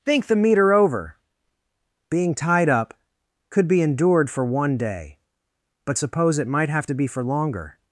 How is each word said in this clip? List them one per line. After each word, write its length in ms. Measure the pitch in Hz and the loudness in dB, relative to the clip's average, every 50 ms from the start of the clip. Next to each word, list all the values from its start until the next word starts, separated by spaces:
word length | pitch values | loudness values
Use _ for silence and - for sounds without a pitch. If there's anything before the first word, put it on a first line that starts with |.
| _ | _
Think 240 | 285 294 277 - | 0 0 0 0
the 80 | - 226 | 0 0
meter 380 | 208 208 220 220 196 196 196 202 | 2 4 4 4 4 4 4 6
over! 440 | 208 208 180 123 101 82 80 - _ _ _ _ _ _ _ _ _ _ _ _ _ _ _ _ _ _ _ | 4 4 2 0 -4 -8 -10 -18 _ _ _ _ _ _ _ _ _ _ _ _ _ _ _ _ _ _ _
Being 240 | 160 170 180 175 147 | -2 -2 0 -2 -2
tied 360 | - 147 170 175 175 175 151 | -2 0 0 2 2 2 2
up 260 | 131 117 113 _ - _ _ _ _ _ _ _ _ _ _ _ | 2 0 -2 _ -12 _ _ _ _ _ _ _ _ _ _ _
could 160 | - 202 185 | 0 0 2
be 140 | 160 185 180 | 2 2 2
endured 480 | 165 151 143 123 165 180 180 165 151 - | 2 0 0 2 2 2 4 2 2 0
for 140 | - 139 127 | -2 -4 -4
one 340 | 120 123 139 143 143 135 | -2 -2 -2 0 -2 -2
day, 420 | 117 117 107 98 87 78 73 73 _ _ _ _ _ _ _ _ _ _ _ _ _ _ | -2 -4 -6 -6 -8 -12 -16 -18 _ _ _ _ _ _ _ _ _ _ _ _ _ _
but 140 | - 143 | -6 -4
suppose 400 | - 151 127 - 165 170 165 156 | -4 -6 -4 -2 0 0 0 0
it 100 | 147 131 | 0 -2
might 220 | 117 139 147 156 147 | -2 -2 -2 -2 0
have 180 | 151 156 - | -2 -4 -4
to 80 | - 139 | -4 -4
be 140 | 127 143 127 | -4 -4 -4
for 160 | - 131 123 | -4 -6 -4
longer? 540 | 123 139 147 156 156 120 90 80 76 - _ _ _ | -2 -2 -2 -2 -2 -4 -6 -10 -12 -18 _ _ _